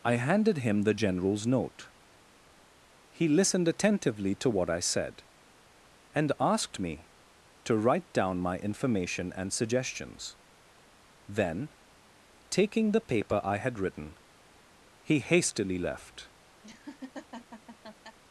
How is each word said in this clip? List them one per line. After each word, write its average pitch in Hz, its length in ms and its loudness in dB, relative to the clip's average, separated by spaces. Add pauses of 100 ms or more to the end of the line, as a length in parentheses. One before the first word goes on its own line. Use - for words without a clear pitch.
I 120 120 4
handed 175 440 2
him 107 220 2
the 104 140 4
General's 101 520 0
note. 117 440 -2 (1200)
He 165 180 0
listened 175 400 4
attentively 127 680 2
to - 140 0
what 95 220 2
I 85 100 0
said, - 440 -4 (880)
and 147 260 2
asked 190 400 0
me 82 300 -6 (540)
to 117 120 2
write 123 380 2
down 95 260 0
my 90 180 -2
information 98 760 -2
and 95 160 -6
suggestions. - 840 -4 (920)
Then, 101 460 -2 (760)
taking 214 400 2
the 214 100 2
paper 104 420 0
I 101 140 0
had 113 220 -4
written, 82 400 -6 (800)
he 151 200 0
hastily 110 580 0
left. - 500 -8 (2000)